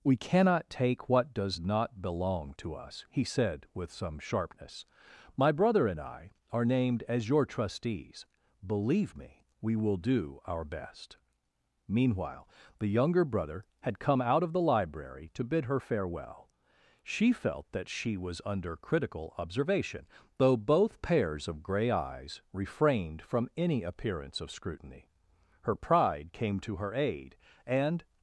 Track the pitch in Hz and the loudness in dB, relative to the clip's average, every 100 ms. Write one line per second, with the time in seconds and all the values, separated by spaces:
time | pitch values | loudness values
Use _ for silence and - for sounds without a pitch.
0 | 143 131 - 180 190 175 - - 123 123 | 4 2 4 4 6 4 -2 0 2 2
1 | - 127 123 117 98 90 87 107 113 98 | 4 4 4 -2 -2 -2 0 0 0 -4
2 | 90 85 90 92 71 71 85 73 - - | -4 -2 0 0 -4 -10 -8 -8 -12 -16
3 | - - 123 - 110 76 - - 87 - | -6 -4 -2 0 0 -2 -10 -10 -10 -6
4 | 87 76 - 107 85 - - - - _ | -8 -8 -2 -2 -2 -8 -18 -18 -20 _
5 | - - - - 139 147 220 214 117 80 | -20 -20 -12 2 2 4 4 6 2 0
6 | 95 127 85 _ _ 117 117 127 127 120 | -8 -12 -18 _ _ 0 2 4 2 0
7 | - 120 107 147 131 - 101 - 123 98 | 0 -2 2 2 2 0 -4 -4 -6 -6
8 | - - - _ _ _ 95 104 107 196 | -10 -18 -20 _ _ _ -4 0 2 2
9 | 180 - - - _ _ 110 113 107 98 | 0 -6 -18 -20 _ _ -2 2 2 2
10 | 107 127 76 67 - 82 78 80 64 - | 2 0 0 -8 -6 -6 -4 -8 -10 -16
11 | - - _ _ _ _ _ _ - 107 | -20 -20 _ _ _ _ _ _ -2 2
12 | 131 95 76 65 - - - _ 104 107 | 2 2 -4 -8 -18 -20 -20 _ 0 2
13 | 147 180 160 107 76 80 - _ - 104 | 4 4 2 0 -2 -8 -12 _ -6 -2
14 | - 135 120 147 170 180 170 117 87 76 | 2 2 4 2 2 2 4 2 2 -6
15 | 69 67 80 - 123 160 123 135 - 113 | -12 -12 -12 -6 -2 -2 0 -4 0 -2
16 | 92 82 60 - - _ _ _ _ _ | -2 -6 -10 -16 -20 _ _ _ _ _
17 | - - 226 233 101 71 - 95 90 - | -10 2 2 4 -2 -4 -6 -8 -6 -4
18 | 120 98 90 85 101 98 87 80 - 165 | -4 -2 -4 -6 -4 -4 -4 -8 -2 -2
19 | 123 - 80 - 85 101 147 196 - - | -2 -6 -8 -8 -6 -2 0 0 -2 -10
20 | - - _ - 131 127 104 156 220 - | -16 -20 _ 4 4 6 4 4 4 0
21 | - 170 87 76 - 78 78 98 117 101 | 0 2 2 -2 -6 -8 -2 0 2 0
22 | 67 65 65 - _ 95 98 - 151 123 | -2 -8 -14 -16 _ -6 -6 2 4 4
23 | 82 80 - 123 120 - 175 135 85 - | -2 -8 -2 -2 -2 -2 0 0 -4 -4
24 | 120 85 69 - 82 - 95 78 67 65 | -4 -4 -8 -10 -10 -8 -8 -8 -14 -20
25 | _ _ _ _ _ _ - 196 - 170 | _ _ _ _ _ _ -4 -4 2 4
26 | 117 73 80 - 110 98 - 92 101 117 | 4 0 -10 -4 -2 -2 -4 -6 -4 -2
27 | 143 76 67 - _ _ - 131 147 170 | -2 -4 -12 -20 _ _ -2 0 0 -2
28 | - _ | -8 _